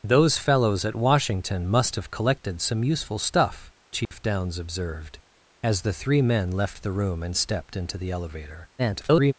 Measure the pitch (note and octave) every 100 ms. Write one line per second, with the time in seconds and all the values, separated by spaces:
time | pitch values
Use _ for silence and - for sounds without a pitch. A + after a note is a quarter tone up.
0 | G2+ B2+ D#3+ - - C3+ A2+ G2 G#2+ A2
1 | B2 C#3+ - F#2+ - F#2 F2 A#2 A#2+ -
2 | - - A2+ C3+ G2+ E2+ - A2 B2 D#3
3 | - A2 - F3 C#3 - - _ _ -
4 | - - A2 G2+ F2+ E2+ E2 F2+ F2 D#2+
5 | D#2 - _ _ _ _ A#2 G2 A2 -
6 | C3 C#3+ B2 A#2 F2+ F#2 G2+ - G#2 F#2+
7 | G2+ E2 E2+ F2 - G2 - G2 E2+ F2+
8 | F#2 F2 E2+ D#2 D2+ E2 - - A#2+ F#2+
9 | - D#3 C#3